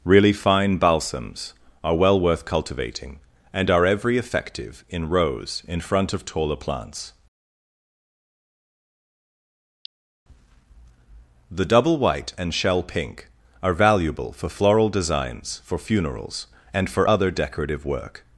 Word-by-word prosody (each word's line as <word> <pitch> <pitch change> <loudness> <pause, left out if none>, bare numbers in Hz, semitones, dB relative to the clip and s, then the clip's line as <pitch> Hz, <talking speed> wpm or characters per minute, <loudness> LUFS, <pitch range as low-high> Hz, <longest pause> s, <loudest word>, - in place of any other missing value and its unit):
Really 100 +3 +7
fine 100 -2 +2
Balsams 80 -3 0 0.3
are 85 - +1
well 95 +3 +5
worth 85 -2 +1
cultivating, 70 -3 -5 0.3
and 95 0 0
are 90 -1 +5
every 105 +6 +2
effective 125 0 -5
in 80 -3 -6
rows 90 0 -1
in 85 +1 -5
front 95 +1 -1
of - - -6
taller 75 -1 -3
plants. - - -8 4.4
The 95 - -2
double 120 +9 +5
white 130 - 0
and 90 -2 -5
shell 90 +2 +1
pink 65 - -7 0.3
are 95 0 +1
valuable 100 -6 +3
for - - -8
floral 105 +2 +4
designs 80 -11 -3
for - - -4
funerals - - -4 0.3
and - - 0
for - - +2
other 100 -3 +4
decorative 90 - -4
work. - - -7
95 Hz, 120 wpm, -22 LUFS, 85-100 Hz, 4.4 s, Really